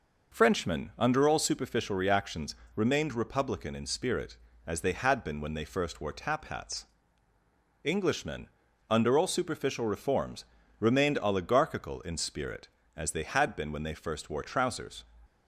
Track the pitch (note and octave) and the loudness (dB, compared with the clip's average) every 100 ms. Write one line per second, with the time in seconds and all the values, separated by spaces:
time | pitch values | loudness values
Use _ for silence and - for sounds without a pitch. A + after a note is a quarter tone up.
0 | _ _ _ - A3+ G#3+ - D#2 A#1 - | _ _ _ 4 4 4 0 -2 -4 0
1 | B2 B2+ D3 D#3 - D3+ C3 A#2 - F#2+ | 2 6 4 4 2 -2 0 -2 0 0
2 | F#2+ G2 - E2+ D2 - - - A2+ C#3+ | 4 4 2 -8 -8 -10 -10 0 2 2
3 | D#3 A#2 A2 C#3 C3 F#2+ D#2+ C#2 C#2+ - | 0 -2 -2 -2 -2 -4 -6 -8 -8 -4
4 | B2+ F2 B1 - - - - E2+ F#2+ F2 | -2 -2 -4 -14 -20 -16 -8 -2 -2 0
5 | C3 C3 E2+ D2 D2+ D#2 D2+ F#2+ E2+ - | 0 0 -2 -6 -4 -6 -4 -4 -4 -4
6 | D2+ - - D3+ - A#1+ - - - _ | -8 -6 -6 -6 -6 -10 -8 -12 -12 _
7 | _ _ _ _ _ _ _ _ C#3+ G3 | _ _ _ _ _ _ _ _ 0 2
8 | E3 - - B1+ A1+ _ _ _ _ A2+ | 0 -2 -6 -10 -12 _ _ _ _ 4
9 | A#2 C#3+ F#3 - E3+ D3+ C#3 C3 A2+ G2 | 6 4 4 0 -2 -2 -2 0 -2 -2
10 | - B2 C2 A#2+ - _ _ _ A2 C3 | 0 0 0 -8 -18 _ _ _ 4 6
11 | C#3+ D3 G#2 F#2+ F2 B2 D#3+ G2+ - C2 | 4 4 2 0 4 4 4 -2 -8 -8
12 | F2 E2 - D#2 C2+ G#1 - _ _ - | -6 -6 -6 -4 -6 -8 -16 _ _ -8
13 | D#2 D#2+ D2+ C3+ D3 G2+ D2+ D2+ D#2 D2+ | -4 -4 0 2 2 0 -6 -4 -6 -6
14 | - D#2 - D2+ - C3+ B2+ - - - | -6 -8 -6 -6 -2 0 0 -2 -10 -14
15 | - - - _ | -18 -20 -20 _